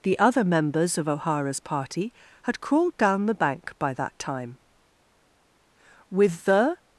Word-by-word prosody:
The 190 -1 +1
other 240 +5 +5
members 165 -1 +2
of 165 -2 -2
O'Hara's 145 -2 -1
party 155 - -5 0.3
had 245 - -3
crawled 320 +4 +2
down 200 -3 +3
the 225 +1 +1
bank 140 -9 -2
by 145 -3 -2
that - - -6
time. 130 -3 -8 1.5
With 190 -3 +2
the 220 - +4
175 Hz, 140 wpm, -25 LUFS, 145-210 Hz, 1.5 s, other